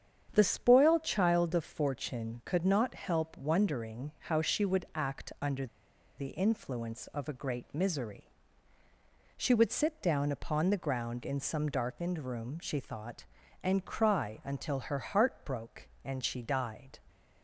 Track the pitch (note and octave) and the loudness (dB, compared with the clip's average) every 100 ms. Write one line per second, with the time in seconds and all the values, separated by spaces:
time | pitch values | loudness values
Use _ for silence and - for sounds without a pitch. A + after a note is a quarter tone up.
0 | _ _ - - G3+ - - B3 D4+ E4 | _ _ 0 2 2 2 8 8 8 4
1 | - - F3 F3 E3+ E3+ - - D3 C3 | 2 2 4 4 2 0 -2 -2 -2 -2
2 | - B2 A2+ A#2+ - F3 F3 G3 - - | -4 -4 -4 -6 -2 0 4 4 2 -4
3 | - E3 D#3 - C#3 F3 G3+ C3 A2+ A2 | -2 0 -2 -4 0 2 2 0 -4 -6
4 | D3 - - D#3 D#3 - G3+ F#3 - D#3+ | -8 -10 -2 0 0 0 0 0 -2 -4
5 | C#3 - - - C#3+ C3+ C3 _ _ _ | -4 -4 -12 -6 -2 -2 -4 _ _ _
6 | _ - C3+ - G3+ A3 - B2 A#2 A2+ | _ -8 -8 0 0 0 -4 -4 -4 -8
7 | - D3+ C3+ C3 C#3 B2 - D3 F#3+ D3+ | -8 -6 -6 -6 -4 -4 -6 -2 -2 -2
8 | A2+ G#2 _ _ _ _ _ _ _ _ | -6 -8 _ _ _ _ _ _ _ _
9 | _ _ _ - - A3+ A3+ - D#4 - | _ _ _ -8 2 4 4 2 -2 0
10 | F3+ D3 C#3+ C#3+ - D3+ F3 G3 D#3 B2 | 0 0 0 -2 -2 0 2 0 0 -2
11 | A#2 A#2+ A#2+ C#3 - D3+ D3+ C3+ A#2+ - | -2 -6 -4 -4 -4 -2 -2 -2 -4 -4
12 | E3+ E3+ B2+ A#2+ A#2 D#3+ - C#3+ - A2 | -4 -4 -4 -6 -6 -8 -4 -6 -6 -8
13 | G#2+ - - - - - F#3 F#3+ - - | -8 -12 -18 -20 -20 -6 -2 -2 -2 0
14 | A3 F#3 G#2+ A2+ - C#3 - C3+ - C#3 | 2 2 -2 -6 -6 -6 -4 -4 -2 -6
15 | - G3 B3 - - B2 A2+ - - - | 0 2 2 0 -6 -6 -6 -16 -20 -12
16 | - C3 - B2+ A#2 C3+ A#2+ G#2+ C3 - | -6 -4 -4 -6 -2 0 -2 -8 -18 -20
17 | - _ _ _ | -20 _ _ _